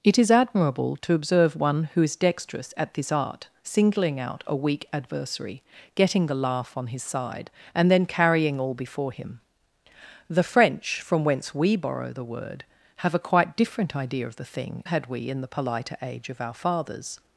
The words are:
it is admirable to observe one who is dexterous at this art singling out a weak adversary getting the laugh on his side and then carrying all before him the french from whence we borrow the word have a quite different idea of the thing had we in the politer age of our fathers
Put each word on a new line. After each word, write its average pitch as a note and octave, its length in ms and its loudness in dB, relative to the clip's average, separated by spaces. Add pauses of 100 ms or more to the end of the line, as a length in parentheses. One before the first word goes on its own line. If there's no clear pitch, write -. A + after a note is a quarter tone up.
it G#3 140 4
is A3+ 140 4
admirable D#3 680 2
to - 120 0
observe E3 420 4
one D3 380 0
who F3 80 4
is D#3 140 2
dexterous - 600 -2
at - 200 -6
this - 160 -4
art C#3 380 -4 (120)
singling G3 580 2
out B2 280 -8
a D3+ 80 0
weak D3 360 -2
adversary C3+ 720 -8 (320)
getting F#3+ 320 4
the D3 80 -2
laugh B2+ 420 -2
on B2 120 -6
his B2 160 -8
side - 480 -6 (240)
and E3+ 160 6
then F#3 160 6
carrying D#3+ 520 2
all C3 140 -2
before C3 380 -6
him - 300 -12 (840)
the E3+ 160 2
french - 580 2
from D#3+ 220 0
whence C#3+ 300 -2
we E3+ 220 2
borrow C3 380 -6
the B2 120 -10
word A#2 380 -10 (340)
have F3 160 0
a E3+ 60 0
quite F3 380 2
different A3+ 380 0
idea C3 300 -4
of A#2 120 -10
the - 80 -12
thing - 380 -10
had D#3 240 -2
we B2 240 -6
in C3+ 100 -4
the C3 80 -8
politer B2 540 -4
age A#2+ 260 -10
of B2+ 140 -10
our A#2 120 -6
fathers - 640 -4 (200)